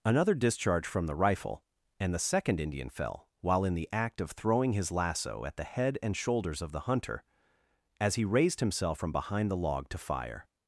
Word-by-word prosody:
Another 150 Hz, -, +5 dB
discharge 110 Hz, -, +2 dB
from 90 Hz, -3 st, -1 dB
the 75 Hz, -, -3 dB
rifle, 95 Hz, +3 st, +1 dB, 0.4 s
and 95 Hz, -3 st, 0 dB
the 85 Hz, -, -1 dB
second 185 Hz, -, +2 dB
Indian 70 Hz, -4 st, -5 dB
fell, -, -, -7 dB
while 90 Hz, +1 st, +3 dB
in 95 Hz, -2 st, +1 dB
the 85 Hz, -2 st, -4 dB
act 110 Hz, 0 st, -1 dB
of 80 Hz, -4 st, -5 dB
throwing 115 Hz, +8 st, +2 dB
his 100 Hz, -5 st, 0 dB
lasso 85 Hz, -1 st, -1 dB
at -, -, -8 dB
the -, -, -4 dB
head 130 Hz, +2 st, 0 dB
and 105 Hz, -4 st, -1 dB
shoulders 110 Hz, -11 st, -1 dB
of 85 Hz, -3 st, -6 dB
the 75 Hz, -1 st, -5 dB
hunter, 125 Hz, -2 st, -2 dB, 0.8 s
as 105 Hz, -2 st, +3 dB
he 115 Hz, -, +1 dB
raised 140 Hz, -, +4 dB
himself 105 Hz, -9 st, 0 dB
from -, -, -4 dB
behind 105 Hz, 0 st, 0 dB
the 95 Hz, -, 0 dB
log 70 Hz, -6 st, -2 dB
to -, -, -7 dB
fire. -, -, -6 dB
95 Hz, 200 wpm, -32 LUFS, 85-115 Hz, 0.8 s, Another